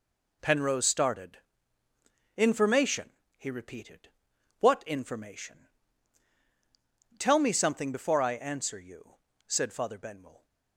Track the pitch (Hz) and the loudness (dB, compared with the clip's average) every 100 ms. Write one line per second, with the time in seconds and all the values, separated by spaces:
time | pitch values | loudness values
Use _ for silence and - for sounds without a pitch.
0 | _ _ _ _ - 147 139 131 - - | _ _ _ _ 0 2 2 0 0 2
1 | 135 110 - - _ _ _ _ _ _ | 0 0 -10 -20 _ _ _ _ _ _
2 | _ _ _ - 226 220 214 254 277 - | _ _ _ 2 2 4 4 4 2 -2
3 | - _ _ _ 139 123 117 120 - - | -8 _ _ _ -10 -10 -12 -14 -14 -20
4 | _ _ _ _ _ _ 233 269 - 143 | _ _ _ _ _ _ 4 4 -2 -6
5 | 123 117 104 95 - - _ _ _ _ | -4 -10 -10 -14 -16 -18 _ _ _ _
6 | _ _ _ _ _ _ _ _ _ _ | _ _ _ _ _ _ _ _ _ _
7 | _ _ 240 302 277 - 160 147 139 131 | _ _ 2 4 4 2 0 -2 -6 -6
8 | - 151 127 120 139 143 - 101 90 85 | 0 2 2 -2 -8 -6 -8 -10 -16 -20
9 | - _ _ _ _ - 123 - 117 104 | -20 _ _ _ _ -4 -4 -4 -8 -8
10 | 113 101 90 - _ _ _ | -14 -16 -20 -20 _ _ _